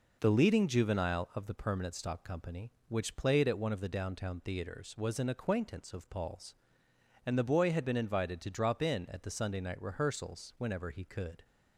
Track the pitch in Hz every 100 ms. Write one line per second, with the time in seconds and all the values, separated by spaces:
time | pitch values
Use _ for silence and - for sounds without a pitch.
0 | _ _ 110 110 185 220 185 120 110 101
1 | 90 87 90 - 101 - 110 95 90 -
2 | 92 82 - 87 87 85 113 _ _ 113
3 | - - 135 143 127 104 110 101 95 95
4 | 95 92 95 90 - 92 85 - 95 -
5 | 110 113 127 127 - 220 214 87 - 90
6 | - 101 80 90 - _ _ _ _ _
7 | _ _ - 123 120 156 180 165 131 123
8 | 110 101 90 87 104 95 113 117 160 113
9 | 87 87 - - 107 98 90 90 98 92
10 | 147 - 87 95 - _ 120 92 87 85
11 | 90 - 87 82 - _ _